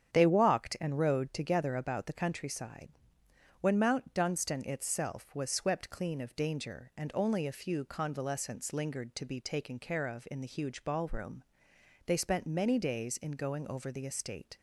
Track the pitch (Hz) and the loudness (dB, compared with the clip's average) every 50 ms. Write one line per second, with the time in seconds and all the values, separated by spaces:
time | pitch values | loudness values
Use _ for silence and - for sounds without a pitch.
0 | _ _ - 165 170 170 170 202 226 214 139 117 - - - - 160 147 139 139 | _ _ 6 8 8 10 8 8 8 8 6 4 2 -4 -6 -2 -2 -2 2 4
1 | 160 156 139 131 135 135 - - 151 - 180 175 151 139 127 127 135 139 127 110 | 4 4 4 4 0 -2 -4 -6 0 2 2 2 2 2 -2 -2 -2 -2 -2 -2
2 | - - - - 180 175 165 - - 135 - - 127 117 - - - - - _ | -4 -6 -4 -2 -2 -2 -2 -4 -6 -6 -6 -6 -8 -10 -10 -14 -16 -18 -20 _
3 | _ - _ _ _ _ _ _ - - _ _ - 190 202 202 220 233 262 262 | _ -20 _ _ _ _ _ _ -20 -20 _ _ 4 4 6 6 6 6 4 2
4 | - - _ 185 175 175 185 170 - - 151 135 - - 139 - - - - - | -2 -2 _ 2 2 2 2 0 0 -2 -2 -2 -2 -4 -4 -4 -2 -2 -2 0
5 | 156 110 - - - - - 143 135 - - - - 196 180 - - - - - | -2 -2 -4 -8 -12 -8 -6 -4 -2 -2 -2 0 2 2 0 0 -4 -14 -6 -4
6 | 180 170 156 139 123 117 - - 151 156 156 143 - 117 95 - 123 131 _ - | -2 -2 -2 -2 -4 -6 -2 -2 0 0 0 -2 -4 -6 -10 -10 -14 -16 _ -6
7 | 156 156 - - 202 220 214 190 151 139 131 - - 185 175 151 135 _ - - | -6 -2 0 0 2 2 2 2 0 -2 -4 -6 -4 -2 -2 -2 -2 _ -4 -2
8 | 156 151 147 139 131 139 139 135 - - 113 - - - - 147 151 156 143 135 | -2 -2 -2 -2 -2 -2 -2 -2 -4 -6 -6 -6 -6 -4 -2 -2 -2 -2 -4 -4
9 | 120 120 _ - 143 127 135 127 - - - 147 - - 127 120 - - 170 160 | -6 -6 _ -8 -6 -6 -6 -6 -4 -2 -2 -2 -2 -4 -10 -10 -6 -4 -2 -2
10 | 143 127 117 120 - - 147 135 131 131 - - 151 135 127 - _ 147 147 160 | -2 -2 -4 -8 -8 -8 -8 -6 -6 -6 -4 -4 -4 -4 -4 -4 _ -2 0 0
11 | 170 156 - 113 98 101 - 131 - _ _ _ _ _ _ _ - - - _ | 0 0 -2 -4 -4 -6 -10 -12 -14 _ _ _ _ _ _ _ -20 -20 -20 _
12 | _ - 175 165 - - 190 175 - 160 156 175 196 226 254 247 185 143 120 113 | _ 0 2 2 2 0 0 0 0 0 0 2 4 4 4 4 2 0 0 0
13 | 113 120 - - - 151 143 135 147 139 143 147 151 - 123 139 - 139 127 135 | -2 -4 -4 -4 -4 -6 -4 -2 -2 -2 -2 -2 -4 -4 -6 -4 -6 -6 -6 -4
14 | 131 139 - - - - 104 80 - _ - _ | -6 -4 -6 -6 -6 -6 -8 -8 -10 _ -18 _